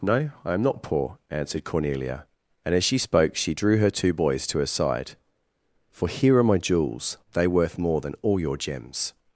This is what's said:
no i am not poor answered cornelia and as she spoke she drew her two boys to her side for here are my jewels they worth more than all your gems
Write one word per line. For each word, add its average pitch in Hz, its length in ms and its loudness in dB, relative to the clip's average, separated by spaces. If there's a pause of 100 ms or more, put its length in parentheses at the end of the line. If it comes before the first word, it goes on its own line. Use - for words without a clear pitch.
no 131 300 0 (120)
i 85 100 -2
am 98 100 0
not 135 180 -2
poor 69 380 -4 (100)
answered 76 340 -6
cornelia 67 640 -4 (400)
and 82 80 0
as - 100 4
she - 140 0
spoke 80 380 2
she - 180 -2
drew 104 240 2
her 104 140 4
two 90 220 0
boys 73 340 0
to - 120 -2
her 71 60 0
side 65 460 -2 (800)
for - 160 -2
here 131 300 4
are 120 60 4
my 107 140 4
jewels 80 600 -2 (160)
they 87 140 2
worth 87 300 2
more 82 240 0
than 71 200 -8
all 101 180 0
your 71 180 -4
gems 65 560 -8 (220)